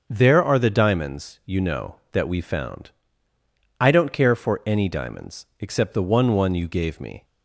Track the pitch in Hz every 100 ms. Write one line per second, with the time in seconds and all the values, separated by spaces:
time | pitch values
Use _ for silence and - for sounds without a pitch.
0 | _ 110 127 160 147 135 117 107 107 92
1 | 73 71 - - - 95 92 69 50 -
2 | _ 95 82 90 - 85 60 50 - _
3 | _ _ _ _ _ _ _ _ - 165
4 | 147 - 127 117 - 104 - 107 98 78
5 | 62 50 50 - - _ 101 - 110 110
6 | 90 113 127 101 95 90 85 92 82 78
7 | 58 - _ _